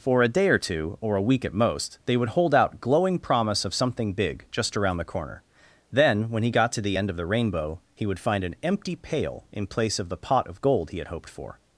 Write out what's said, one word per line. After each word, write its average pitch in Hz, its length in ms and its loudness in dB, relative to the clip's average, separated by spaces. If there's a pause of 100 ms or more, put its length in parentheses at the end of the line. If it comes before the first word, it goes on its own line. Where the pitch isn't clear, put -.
For 127 220 4
a 120 60 4
day 190 200 2
or 127 80 6
two, 82 420 -2
or 107 160 0
a 98 60 2
week 123 240 2
at 85 80 -4
most, 92 540 0
they 123 100 2
would 120 120 0
hold 165 260 2
out 110 260 4
glowing 170 380 2
promise 110 460 0
of 95 80 -4
something 117 400 -2
big 90 360 -2
just - 260 -4
around 95 220 0
the 82 80 -4
corner. 73 380 -8 (480)
Then, 113 400 2
when 113 100 -2
he 117 80 2
got 117 240 2
to 117 100 -4
the 98 160 0
end 98 140 0
of 85 60 -6
the 85 100 -4
rainbow, 87 540 -2 (160)
he 107 100 -4
would 95 140 -2
find 101 240 0
an 85 180 -6
empty 185 320 -2
pail 95 560 -6
in 104 160 -6
place 113 320 -2
of 92 100 -6
the 90 80 -4
pot - 300 0
of 87 140 -14
gold 120 300 2
he 90 80 -6
had 73 100 -8
hoped 80 200 -10
for. - 300 -14 (200)